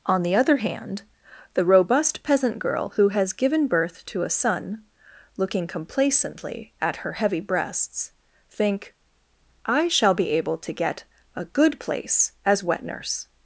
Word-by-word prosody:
On 185 -1 +2
the 175 +2 +1
other 280 +6 +5
hand, 210 -3 -6 0.5
the 180 - +1
robust 190 - +4
peasant 260 -6 +1
girl - - -2
who 205 -1 +5
has 195 -2 0
given 285 +3 +1
birth 165 -5 -1
to 180 - -4
a - - -4
son, 220 -3 -1 0.5
looking 190 -2 -2
complacently 270 - -1
at - - -1
her - - -7
heavy 205 -6 -1
breasts, 185 +1 -3 0.4
think: 205 -2 -3 0.7
"I 315 +3 +2
shall 215 - +5
be 190 -1 -1
able 155 - -1
to - - -9
get - - -3 0.3
a 180 - -7
good 290 - +2
place - - +1
as 200 -1 +3
wet 170 -2 -2
nurse." - - -6
200 Hz, 150 wpm, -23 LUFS, 180-260 Hz, 0.7 s, other